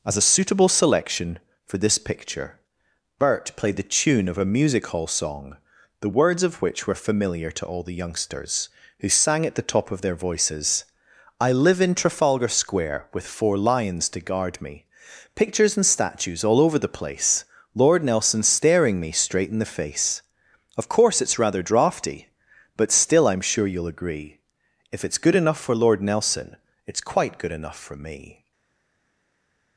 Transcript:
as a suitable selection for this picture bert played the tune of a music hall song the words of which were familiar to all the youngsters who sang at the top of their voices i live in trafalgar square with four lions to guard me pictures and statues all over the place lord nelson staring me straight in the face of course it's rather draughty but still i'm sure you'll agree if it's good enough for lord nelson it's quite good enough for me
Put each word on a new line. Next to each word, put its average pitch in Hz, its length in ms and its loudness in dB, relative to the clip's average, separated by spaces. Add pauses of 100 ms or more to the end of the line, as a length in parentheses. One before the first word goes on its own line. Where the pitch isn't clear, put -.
as 101 140 -2
a 101 40 0
suitable 190 480 4
selection 87 680 0 (300)
for 101 100 -6
this 104 220 2
picture - 600 -10 (600)
bert - 360 0
played 104 220 -2
the - 140 -6
tune 117 360 2
of 90 120 -4
a 98 60 0
music 120 420 0
hall 82 180 -4
song 71 520 -8 (420)
the 107 100 -4
words 170 340 2
of 170 200 -2
which - 260 -2
were 95 80 0
familiar 90 560 -2
to - 140 -10
all 87 180 -8
the 90 100 -10
youngsters 85 760 -8 (320)
who 101 80 -2
sang 156 360 2
at - 100 -4
the - 140 -4
top - 220 0
of 92 80 -6
their 92 160 -2
voices 80 720 -4 (560)
i 127 100 4
live 175 300 4
in 180 120 4
trafalgar 135 540 2
square 80 640 -2
with 90 160 -8
four 104 300 0
lions 104 520 0
to 87 120 -8
guard 92 400 -4
me 73 240 -14 (500)
pictures 214 400 2
and 202 100 2
statues 87 600 -2
all 113 160 6
over 156 180 4
the 101 180 -4
place - 460 -2 (320)
lord 156 260 6
nelson 113 400 0
staring 143 600 2
me 80 100 -6
straight 92 380 -2
in 110 100 -2
the - 160 -4
face - 460 -4 (560)
of 113 100 -6
course 226 320 4
it's - 180 -2
rather 101 240 2
draughty 110 680 0 (480)
but - 160 2
still 160 340 4
i'm 92 140 0
sure 101 260 0
you'll 85 280 -4
agree 76 440 -8 (540)
if - 100 -8
it's - 220 -6
good 170 100 6
enough 156 240 2
for 120 160 -2
lord 113 260 4
nelson 101 540 -2 (320)
it's - 240 -10
quite 156 260 0
good 82 140 -6
enough 78 260 -10
for - 200 -16
me 71 480 -16 (1300)